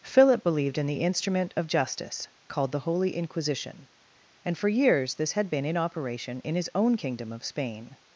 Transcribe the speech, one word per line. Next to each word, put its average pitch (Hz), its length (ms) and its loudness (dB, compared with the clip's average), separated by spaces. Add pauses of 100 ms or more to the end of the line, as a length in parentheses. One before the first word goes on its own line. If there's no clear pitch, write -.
Philip 262 420 6
believed 147 340 0
in 143 100 0
the 147 140 -2
instrument 185 540 0
of 165 140 -2
justice - 600 -2 (200)
called 135 240 -2
the 147 80 -2
Holy 180 360 -2
Inquisition 147 720 -4 (580)
and 170 120 -2
for 208 120 0
years 208 460 4
this 151 180 -2
had 202 180 0
been 143 160 -2
in 160 100 -2
operation 127 680 -4
in 160 120 -2
his 175 180 -2
own 233 220 2
kingdom 120 380 -4
of 113 120 -10
Spain. 120 520 -8 (180)